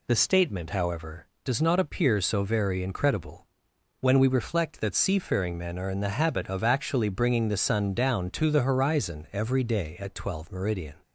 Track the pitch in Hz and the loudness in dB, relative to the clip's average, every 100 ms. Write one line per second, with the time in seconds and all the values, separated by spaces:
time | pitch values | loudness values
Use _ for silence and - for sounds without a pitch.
0 | - 117 - 190 170 95 82 98 87 85 | 0 0 4 2 2 -2 -2 0 0 -2
1 | 80 85 - _ - 117 160 180 165 - | -8 -12 -16 _ -4 0 2 2 0 0
2 | 151 104 - 104 101 113 101 92 92 - | 2 2 2 -2 0 0 0 0 -2 0
3 | 143 107 80 - _ _ _ _ _ _ | 0 0 -6 -16 _ _ _ _ _ _
4 | 127 135 131 127 - 165 160 - 107 - | 4 6 6 2 0 -2 -4 -4 -2 0
5 | - 196 - 110 90 87 87 90 95 98 | 0 0 0 0 0 -4 -4 -4 -2 -2
6 | 101 107 160 113 85 95 110 139 - 131 | -2 0 0 0 -4 -2 0 0 0 0
7 | 107 95 120 120 113 101 - 107 101 95 | 0 0 0 2 0 0 0 0 2 0
8 | 131 110 90 - 156 147 127 131 139 156 | 0 0 -2 -2 2 2 2 2 2 0
9 | 107 78 76 101 113 131 117 110 80 80 | -2 -8 -6 -4 0 0 2 0 -2 -6
10 | 98 - - 80 80 92 101 101 76 78 | -10 -6 -4 -4 -6 -4 -2 -2 -4 -12
11 | _ | _